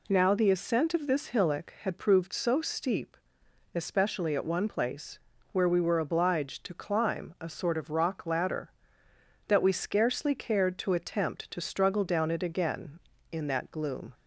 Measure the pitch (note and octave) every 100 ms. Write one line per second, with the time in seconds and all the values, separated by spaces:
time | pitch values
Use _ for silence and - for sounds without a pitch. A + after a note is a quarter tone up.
0 | - F#3+ F#3 G3+ G#3 F#3+ - A#3 D#4+ E4
1 | D4 C4+ - A#3+ E3+ D3 - - F#3+ F3+
2 | - F#3+ F3+ - A#3+ C#4 D#4 - C4 F#3
3 | - _ _ _ _ _ _ E3+ - -
4 | G3 - E3 D3 - E3+ G#3+ - B2 D3
5 | - - _ _ _ F#3 F3+ F3 E3+ E3
6 | D3+ E3 F3+ E3+ C#3 - - E3+ - G#3
7 | A3 A#2 D3+ - E3 - F3 D#3+ D3 D#3+
8 | E3+ - E3 E3 F3+ - - _ _ _
9 | _ _ _ _ - G3+ F#3+ F#3 - G3+
10 | A#3 - D4 C#4+ - G#3 F#3 F#3 - F3
11 | - G#3+ D3+ - - - - - F#3+ G3+
12 | F#3 E3+ D#3+ E3 E3+ E3 E3 - C#3 D#3+
13 | - _ _ D#3+ D3 C3 - D#3 D3+ B2
14 | A#2 -